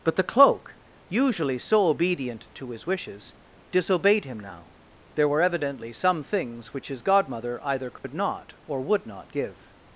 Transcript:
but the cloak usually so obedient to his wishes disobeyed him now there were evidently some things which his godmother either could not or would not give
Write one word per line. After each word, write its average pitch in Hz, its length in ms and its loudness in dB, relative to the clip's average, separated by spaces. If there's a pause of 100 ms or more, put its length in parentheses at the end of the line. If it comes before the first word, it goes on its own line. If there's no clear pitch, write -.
but 160 120 0
the 185 80 0
cloak 214 540 4 (320)
usually 175 480 0
so 202 300 4
obedient 143 680 0
to 123 160 -10
his 113 160 -8
wishes 110 460 -6 (380)
disobeyed 185 540 2
him 123 140 -10
now 92 360 -14 (400)
there 147 140 4
were 151 140 4
evidently 143 500 -2
some 175 300 2
things 120 500 -4
which 139 160 -8
his 127 140 -6
godmother 127 640 0
either 131 260 -2
could - 220 -12
not 151 420 -6 (120)
or 139 140 -4
would 185 260 0
not 98 260 -14
give 120 460 -6 (180)